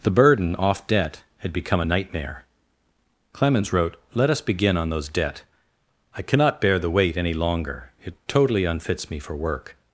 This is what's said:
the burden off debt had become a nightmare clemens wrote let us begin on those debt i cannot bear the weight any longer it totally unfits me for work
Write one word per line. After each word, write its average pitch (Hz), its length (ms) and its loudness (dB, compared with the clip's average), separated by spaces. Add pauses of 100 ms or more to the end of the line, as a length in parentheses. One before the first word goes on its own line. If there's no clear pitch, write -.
the 101 80 2
burden 98 440 4
off 98 320 -2
debt 90 340 -2 (180)
had 90 140 -6
become 87 260 -2
a 82 60 0
nightmare 82 640 -4 (880)
clemens 131 380 0
wrote 85 260 0 (160)
let 131 160 2
us - 120 -2
begin 92 360 0
on 82 120 -2
those 78 180 -4
debt 76 360 -4 (720)
i - 60 -8
cannot 143 400 0
bear 98 180 4
the 85 100 -2
weight 90 280 2
any 87 160 0
longer 82 580 -4 (100)
it 90 140 -14 (120)
totally 120 380 2
unfits 82 440 -4
me 78 100 -6
for 76 160 -10
work 76 400 -6 (180)